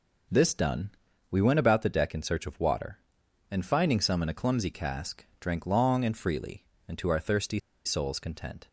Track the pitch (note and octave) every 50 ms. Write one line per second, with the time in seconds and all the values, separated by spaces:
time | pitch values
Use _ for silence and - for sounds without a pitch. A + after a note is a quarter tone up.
0 | _ _ _ _ _ _ - B2 E3 - - - F2 D2 B1+ C2+ G2 G#2 - _
1 | _ _ _ _ _ _ - F#2+ G2 A#2+ C#3+ D#3+ A#2+ A#2 A2 A2 - G#2 - D#2
2 | D2 - - D#2+ D2+ - E2+ E2 - - - - E2 D#2 C2+ - - - - _
3 | _ _ _ _ _ _ _ _ _ _ G2+ F#2+ F2+ - C#3+ D3+ - D3+ B2+ G2+
4 | - - F#2+ F2 E2 D#2+ D#2+ - - B2+ C3 B2 G2 E2+ - - E2+ C#2 C2+ C2+
5 | - - - - - _ _ _ - F2+ F2 E2+ - F2+ G2 A2+ B2 C3 B2+ B2+
6 | B2+ A2+ G#2+ - - F#2 D#2 C2 - - - - _ _ _ _ _ - E2 -
7 | - F2+ D#2+ D#2 - - G#2 G#2 - - - G2+ _ _ _ _ _ - - E2
8 | C#2+ C#2 C2+ - - E2+ D#2 - - B1+ - - - _